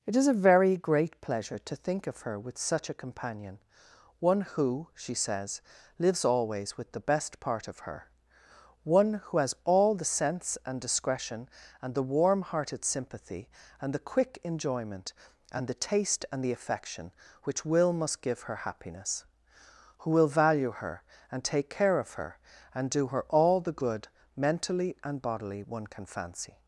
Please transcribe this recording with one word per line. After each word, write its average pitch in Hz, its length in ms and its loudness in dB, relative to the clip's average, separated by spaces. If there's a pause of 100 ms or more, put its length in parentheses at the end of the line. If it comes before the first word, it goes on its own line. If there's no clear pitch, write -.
It 208 80 -2
is 269 120 6
a 240 140 4
very 190 360 8
great 160 440 2
pleasure 131 380 -4
to - 160 -8
think 190 320 -4
of 135 140 -10
her 107 180 -6
with 123 180 -10
such - 320 -2
a 165 40 -8
companion, 107 640 -10 (600)
one 185 220 4
who, 147 540 0
she - 180 -10
says, 101 480 -4 (380)
lives 175 260 2
always 110 500 0
with - 160 -10
the 107 140 -10
best - 340 0
part 113 280 -4
of - 120 -12
her; - 300 -12 (760)
one 202 420 4
who - 120 -2
has 139 160 2 (100)
all 196 300 6
the 170 120 -4
sense - 600 -2
and 131 160 -4
discretion 123 680 -4 (360)
and 131 100 -6
the 139 80 0
warm 165 400 4
hearted 151 420 -6
sympathy 113 640 -6 (320)
and 139 140 -4
the 139 120 -6
quick 262 360 0
enjoyment 123 720 -6 (380)
and 131 160 -4
the 123 120 -6
taste - 520 -2
and 135 120 -4
the 127 80 0
affection 104 600 -6 (320)
which - 200 -4
will 170 300 4
must 160 300 -4
give 123 200 -2
her - 220 -8
happiness; 92 600 -8 (720)
who - 100 -4
will 160 200 6
value 151 420 4
her 87 320 -8 (280)
and 131 120 -6
take 147 260 -2
care 190 300 2
of - 160 -6
her, 80 240 -8 (340)
and 131 160 -2
do 143 180 0
her 131 220 -2
all 175 320 6
the 170 120 -4
good 113 340 -2 (280)
mentally 170 680 -2
and 143 180 -6
bodily 107 400 -4
one 110 280 -8
can - 180 -14
fancy. - 500 -10 (120)